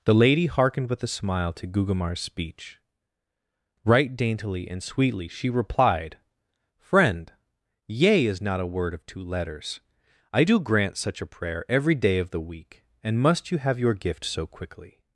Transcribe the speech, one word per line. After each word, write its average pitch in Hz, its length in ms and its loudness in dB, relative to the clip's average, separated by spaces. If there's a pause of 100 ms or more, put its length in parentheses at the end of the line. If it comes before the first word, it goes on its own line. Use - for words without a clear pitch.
The 110 100 6
lady 139 320 6
hearkened 131 420 0
with 123 140 -4
a 120 40 -4
smile 92 460 -2
to - 140 -12
Gugemar's 92 520 -2
speech. - 600 -10 (1040)
Right 127 300 4
daintily 110 520 -4
and 92 140 -8
sweetly 113 460 0
she - 220 -6
replied, 110 680 0 (640)
"Friend, 101 520 2 (560)
yea 156 380 4
is 95 160 -2
not 98 180 -2
a 92 60 -2
word 87 300 -2
of 80 100 -16
two - 160 -12
letters. 87 580 -6 (540)
I 117 100 4
do 214 160 4
grant 107 380 0
such - 240 -6
a 85 60 -6
prayer 85 420 -8
every 139 240 2
day 104 240 2
of 90 140 -2
the 87 80 -4
week, 80 440 -12 (200)
and 113 160 0
must 151 320 2
you 170 80 -2
have 131 180 0
your 120 160 2
gift 90 320 -4
so 80 220 -6
quickly?" - 540 -16 (140)